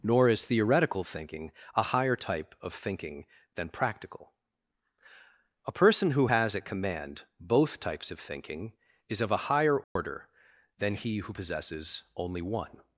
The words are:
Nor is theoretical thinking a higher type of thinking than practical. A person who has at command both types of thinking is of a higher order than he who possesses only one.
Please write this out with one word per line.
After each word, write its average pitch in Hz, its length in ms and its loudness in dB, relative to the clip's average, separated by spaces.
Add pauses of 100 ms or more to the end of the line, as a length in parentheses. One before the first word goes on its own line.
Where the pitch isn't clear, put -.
Nor 120 260 6
is 110 160 2
theoretical 117 600 2
thinking 80 480 -8 (240)
a 113 80 4
higher 127 320 2
type 82 460 -6
of 92 120 -8
thinking 78 520 -8 (300)
than 85 140 -6
practical. - 640 -6 (1300)
A - 80 -4
person 196 380 6
who 135 160 4
has 113 300 2
at 92 100 -4
command 85 600 -6 (160)
both 120 380 2
types - 320 -6
of 85 80 -12
thinking 76 540 -10 (360)
is 107 120 -2
of 107 100 0
a 101 200 0
higher 147 280 4
order - 500 -6 (500)
than 104 160 0
he 107 240 -4
who 98 140 -8
possesses 82 720 -6 (140)
only 90 260 -4
one. 95 420 -6 (140)